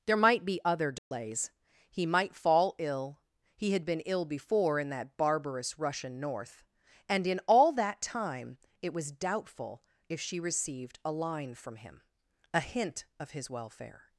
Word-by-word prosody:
There 215 -1 +5
might 225 -2 +7
be 195 -3 -2
other 165 -4 +2
delays. 115 -3 -4 0.4
He 175 -2 -2
might 180 +3 +3
fall 170 +3 +5
ill; 140 -2 -4 0.4
he 205 -2 0
had 190 -5 +1
been 170 -2 -1
ill 185 -2 0
before 150 +2 +1
in 145 -1 -2
that 135 0 -8
barbarous 150 -5 0
Russian 140 -4 -4
north. 145 0 -7 0.4
And 195 -2 +2
in 185 +1 +1
all 270 +10 +10
that 210 -6 -1
time 130 - -4 0.2
it 175 -2 -3
was 160 -3 -5
doubtful 185 +9 -5 0.2
if 165 -1 -5
she 180 - -4
received 150 -7 -2
a 155 - -2
line 155 -5 -4
from 120 -1 -13
him, 115 +1 -19 0.5
a 170 - +5
hint 220 -1 -4
of 145 -2 -9
his 140 -3 -8
welfare. 115 -4 -12
160 Hz, 165 wpm, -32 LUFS, 135-185 Hz, 0.5 s, all